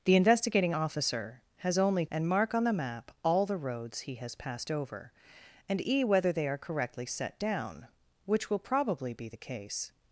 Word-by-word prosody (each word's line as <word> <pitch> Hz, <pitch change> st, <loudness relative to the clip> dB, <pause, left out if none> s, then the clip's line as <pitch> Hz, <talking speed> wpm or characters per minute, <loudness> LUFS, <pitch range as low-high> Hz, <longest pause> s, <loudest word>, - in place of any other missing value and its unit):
The 185 Hz, -, +8 dB
Investigating 210 Hz, -2 st, +6 dB
Officer 130 Hz, -8 st, -1 dB, 0.2 s
has 180 Hz, 0 st, 0 dB
only 190 Hz, -3 st, +4 dB
and 160 Hz, +2 st, -1 dB
mark 205 Hz, +5 st, +3 dB
on 230 Hz, 0 st, +3 dB
the 235 Hz, -, +3 dB
map 125 Hz, -, -4 dB
all 180 Hz, +5 st, +4 dB
the 200 Hz, -1 st, -1 dB
roads 120 Hz, -6 st, -6 dB
he 135 Hz, -3 st, -8 dB
has 120 Hz, -1 st, -8 dB
passed 130 Hz, +1 st, -7 dB
over 145 Hz, -3 st, -5 dB, 0.5 s
and 195 Hz, -2 st, -1 dB
e 265 Hz, +1 st, +3 dB
whether 190 Hz, -4 st, +5 dB
they 160 Hz, -4 st, -1 dB
are 140 Hz, +1 st, -2 dB
correctly 125 Hz, -7 st, -4 dB
set 115 Hz, -, -5 dB
down, 210 Hz, -2 st, -3 dB, 0.4 s
which 215 Hz, +1 st, +1 dB
will 205 Hz, -, +2 dB
probably 190 Hz, -, -1 dB
be 115 Hz, -1 st, -10 dB
the 115 Hz, -, -15 dB
case. 105 Hz, -3 st, -6 dB
165 Hz, 185 wpm, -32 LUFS, 125-200 Hz, 0.5 s, The